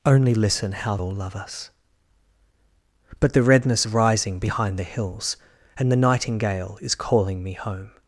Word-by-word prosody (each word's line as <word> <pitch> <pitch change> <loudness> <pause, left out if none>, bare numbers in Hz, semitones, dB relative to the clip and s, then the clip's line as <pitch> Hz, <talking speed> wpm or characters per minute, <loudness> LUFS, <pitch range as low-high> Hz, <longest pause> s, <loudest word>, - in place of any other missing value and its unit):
"Only 135 -3 +5
listen 105 -1 +1
how 100 +1 -4
all 90 0 -5
love 95 -1 -8
us! - - -10 1.5
But - - +2
the 135 - +6
redness 125 -3 +5
rising 110 -3 +2
behind 105 0 -2
the 100 - -4
hills, 90 +2 -5 0.4
and 130 -1 +1
the 125 - +4
nightingale 110 -6 0
is - - -1
calling 95 -6 0
me 95 0 -8
home!" 95 +1 -9
105 Hz, 150 wpm, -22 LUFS, 95-120 Hz, 1.5 s, the